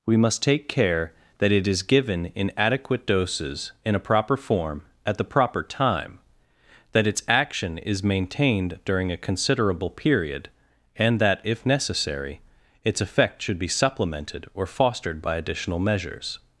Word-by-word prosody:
We 115 0 +4
must 115 0 +4
take 145 +2 +2
care 80 -2 +1 0.2
that 100 0 +3
it 100 -1 +3
is 95 -1 +1
given 100 -7 +2
in 100 +2 -3
adequate 125 +3 +1
doses, 90 -8 -1
in 110 - +2
a 100 - +2
proper 110 +6 +2
form, 100 - -2 0.2
at - - -1
the - - 0
proper - - +1
time, - - -1 0.7
that 110 -1 +4
its 105 - 0
action 80 - +2
is 100 +2 -4
maintained 95 - +1
during 95 -2 -1
a 85 - -4
considerable 100 0 0
period, - - 0 0.5
and 115 +1 +3
that, 100 -3 +4
if 115 +3 -3
necessary, 70 - 0 0.4
its - - 0
effect - - +2
should - - -3
be 90 - -3
supplemented 85 - -1
or 95 - -3
fostered 105 - -1
by 80 0 -2
additional 85 +1 -4
measures. 100 -2 -2
100 Hz, 150 wpm, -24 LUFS, 90-115 Hz, 0.7 s, We